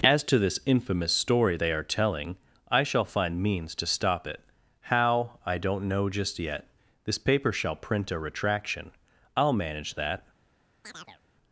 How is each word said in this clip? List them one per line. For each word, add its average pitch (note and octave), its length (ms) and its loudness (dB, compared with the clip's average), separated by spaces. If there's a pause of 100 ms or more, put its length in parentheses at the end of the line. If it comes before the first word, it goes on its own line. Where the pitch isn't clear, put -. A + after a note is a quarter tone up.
"As C#3+ 200 6
to B2+ 160 4
this F#2+ 260 2
infamous G2 480 2
story A#2 460 2
they E2 120 2
are D#2 120 0
telling, F2+ 560 -2 (320)
I C3 120 2
shall B2 220 0
find F2 380 -2
means F#2 320 -2
to - 100 -6
stop F2+ 420 0
it. - 160 -12 (380)
How, A#2+ 640 0
I F2+ 140 -2
don't G2 280 -2
know G2 220 0
just F#2+ 300 -4
yet. D2 280 -6 (380)
This - 140 -4
paper C3+ 340 0
shall D#2+ 220 -2
print G#2 360 -2
a F2 60 -2
retraction. D#2+ 760 -4 (440)
I'll C#3+ 160 2
manage D#2 420 -2
that. D#2 300 -6 (1300)